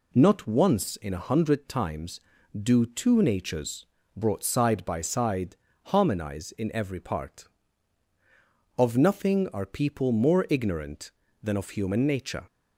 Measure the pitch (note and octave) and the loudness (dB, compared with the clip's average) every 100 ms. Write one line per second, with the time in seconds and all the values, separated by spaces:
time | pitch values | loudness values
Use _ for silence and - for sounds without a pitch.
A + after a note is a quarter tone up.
0 | _ A#2+ F3 G3+ - A2 F#3+ G#2+ - - | _ 6 6 4 -2 2 2 2 -2 -10
1 | G2+ F#2 - C#3 D3+ C#3+ - C3 F2+ D#2 | -8 -8 0 0 2 -2 -2 -6 -4 -6
2 | E2+ - _ _ _ G2+ G#2 B2 A#2 - | -12 -14 _ _ _ -6 2 2 2 0
3 | B3 A#3 E3 G2 - D#2+ D2 - _ _ | 2 4 4 0 -4 -8 -8 -12 _ _
4 | _ - A2 F#2+ - B2+ A#2+ G#2 F2 E2+ | _ -2 -2 -2 -2 0 2 0 -2 -6
5 | E2+ - A#2+ F#2+ F#2 _ _ _ - G3 | -4 -2 -2 -2 -6 _ _ _ -2 2
6 | F#3 F#2 D2+ C#2+ D#2+ - A2 A2+ G2 F2+ | 2 0 -4 -10 -12 -8 -6 -4 -6 -8
7 | - F#2+ C2+ - - _ _ _ _ _ | -6 -6 -6 -16 -20 _ _ _ _ _
8 | _ _ _ _ _ _ _ - B2 A#2+ | _ _ _ _ _ _ _ 0 2 4
9 | E3 G3+ G3 G3 F#3+ G#2 G2 - C#3+ - | 2 2 0 0 0 -4 -8 -4 -4 0
10 | C3 A2+ C3+ F3+ F3+ C#3+ A2 E2 D2 D2+ | 0 2 4 4 2 -2 0 -4 -6 -12
11 | - _ _ _ G#2+ G2+ - - F#2+ G#2 | -16 _ _ _ -4 -4 -4 -4 -2 0
12 | C#3+ C#3 - C#2+ - _ _ | 0 -2 -6 -12 -12 _ _